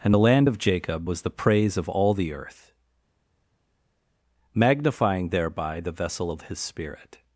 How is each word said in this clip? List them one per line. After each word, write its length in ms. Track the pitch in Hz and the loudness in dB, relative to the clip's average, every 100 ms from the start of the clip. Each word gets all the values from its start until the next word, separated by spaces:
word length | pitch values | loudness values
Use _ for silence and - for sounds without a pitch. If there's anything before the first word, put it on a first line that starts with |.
And 120 | 104 | 4
the 120 | 104 | 6
land 240 | 110 135 139 | 6 6 4
of 120 | 107 | 2
Jacob 500 | 101 90 - 80 82 | 0 0 -2 -6 -4
was 160 | 85 | -4
the 160 | 90 - | -6 0
praise 400 | 117 104 107 95 | 2 4 2 -2
of 100 | 85 | -4
all 280 | 95 101 98 | 0 0 0
the 180 | 82 | -4
earth; 380 | 71 - - _ _ _ _ _ _ _ _ _ _ _ _ _ _ _ _ _ _ _ | -6 -14 -20 _ _ _ _ _ _ _ _ _ _ _ _ _ _ _ _ _ _ _
magnifying 760 | 107 117 143 147 - 107 92 87 | 2 2 2 0 0 0 0 -2
thereby 540 | 90 82 85 80 82 | -2 -2 -6 -8 -6
the 100 | 85 | -8
vessel 400 | 80 85 - 87 | -6 -8 -6 -6
of 160 | 80 - | -8 -10
his 120 | - | -12
spirit. 640 | - - 76 - - - _ | -10 -10 -12 -14 -20 -20 _